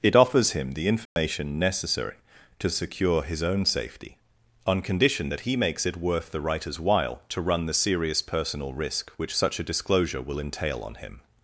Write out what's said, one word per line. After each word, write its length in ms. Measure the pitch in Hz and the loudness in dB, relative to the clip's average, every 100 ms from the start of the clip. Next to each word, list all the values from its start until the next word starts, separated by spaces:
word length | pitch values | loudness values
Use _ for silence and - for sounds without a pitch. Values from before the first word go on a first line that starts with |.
It 120 | 107 | 8
offers 360 | 120 127 131 113 | 8 8 6 4
him 220 | 82 65 | 0 -4
the 140 | 67 90 | 0 0
information 720 | 113 - 82 80 - 73 73 | 0 -2 -2 -2 -2 -4 0
necessary 560 | 92 92 - - 50 - _ - - _ | 0 0 -4 -4 -4 -10 _ -20 -20 _
to 120 | 92 | -2
secure 520 | - 85 - 92 82 | -2 -6 0 2 2
his 220 | 69 80 | 0 -2
own 220 | 85 98 | 0 2
safety, 520 | 92 - 58 - 53 - _ _ _ _ | 0 -2 -4 -12 -18 -18 _ _ _ _
on 160 | - 95 | 0 0
condition 480 | - 92 135 - 71 | 0 2 2 2 -4
that 140 | 73 | -4
he 140 | 120 127 | -2 0
makes 300 | 95 78 90 | 0 0 -4
it 120 | 85 | -2
worth 340 | 87 85 - | -2 -2 -2
the 100 | 80 | -6
writer's 380 | 76 80 - 73 | -2 -4 -4 -4
while 420 | 85 101 64 62 _ | 2 2 2 -6 _
to 120 | - | -4
run 240 | 87 85 82 | 0 0 0
the 80 | |
serious 480 | 78 104 90 80 76 | 0 2 2 0 -2
personal 520 | - 82 76 73 69 | -2 -2 -2 -6 -6
risk 360 | 65 71 - - - | -4 -4 -4 -8 -8
which 180 | 82 - | -4 0
such 240 | 87 - | -2 -2
a 40 | |
disclosure 580 | 82 82 - 95 87 67 | -4 -4 2 2 2 -2
will 180 | 65 71 | -4 -6
entail 420 | 73 - 76 62 | -6 -4 -4 -4
on 140 | 53 58 | -8 -12
him. 260 | 50 55 _ _ | -14 -16 _ _